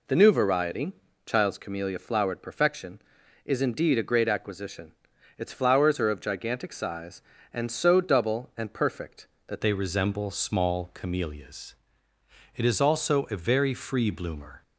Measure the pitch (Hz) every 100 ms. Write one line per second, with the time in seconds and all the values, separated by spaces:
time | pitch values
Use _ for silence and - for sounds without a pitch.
0 | - 139 214 139 101 90 87 90 165 -
1 | _ _ - 113 101 - - 98 98 92
2 | - 113 98 90 - - 151 - 90 104
3 | _ _ _ _ - 127 131 113 165 117
4 | 104 120 113 104 - 92 101 - 82 _
5 | _ _ _ - 120 - 127 135 151 147
6 | 110 104 107 98 113 123 180 - 98 85
7 | 85 - _ - - 120 117 - 175 185
8 | 185 131 110 110 135 - 110 - 143 -
9 | - - - _ - 101 110 98 95 95
10 | 98 98 104 - - 101 90 90 87 -
11 | 92 90 82 73 71 - - - _ _
12 | _ _ _ - - - 117 110 143 156
13 | - 143 - 98 85 131 139 123 - 131
14 | 110 82 85 76 71 - _